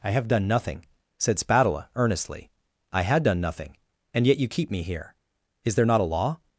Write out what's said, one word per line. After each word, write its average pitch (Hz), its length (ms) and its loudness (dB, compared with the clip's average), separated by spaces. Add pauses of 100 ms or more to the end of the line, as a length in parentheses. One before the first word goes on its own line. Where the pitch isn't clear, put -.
"I 104 80 -2
have 117 160 0
done 107 200 2
nothing," 101 380 -2 (320)
said 107 220 0
Spatola, 113 560 0
earnestly. 90 540 -4 (420)
"I 92 120 -2
had 139 220 0
done 95 180 2
nothing. 80 360 -6 (360)
And 120 120 2
yet 139 120 4
you 131 100 0
keep - 240 -4
me 90 100 -2
here. 82 340 -8 (480)
Is 107 120 -2
there 117 100 4
not 113 160 4
a 90 40 2
law?" 90 340 -2 (200)